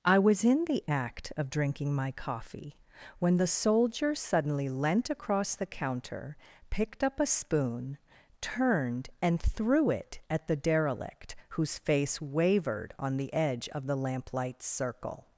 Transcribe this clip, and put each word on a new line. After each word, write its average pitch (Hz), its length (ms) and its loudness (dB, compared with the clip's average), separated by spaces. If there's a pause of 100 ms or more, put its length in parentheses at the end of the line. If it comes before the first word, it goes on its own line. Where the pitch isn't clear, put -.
I 185 140 6
was 196 260 6
in 269 220 4
the 311 220 -2
act 135 500 -2
of 139 140 -4
drinking 143 420 0
my 135 160 -2
coffee - 680 -10 (440)
when 175 180 4
the 185 80 4
soldier 233 720 2
suddenly 147 520 0
leant 151 440 0
across 202 440 -2
the 190 120 -6
counter, 127 720 -6 (340)
picked - 320 -2
up 269 160 -2
a 285 80 2
spoon, 131 720 -2 (420)
turned, 247 680 0 (120)
and 170 180 2
threw 247 520 2
it - 360 -6
at 160 200 -4
the 165 80 2
derelict 151 800 -2 (160)
whose - 280 -2
face 143 420 0
wavered 156 760 0
on 135 200 -2
the 135 160 -4
edge 139 420 0
of 139 120 -6
the 139 100 0
lamplight's 131 720 -4
circle. - 580 -4 (120)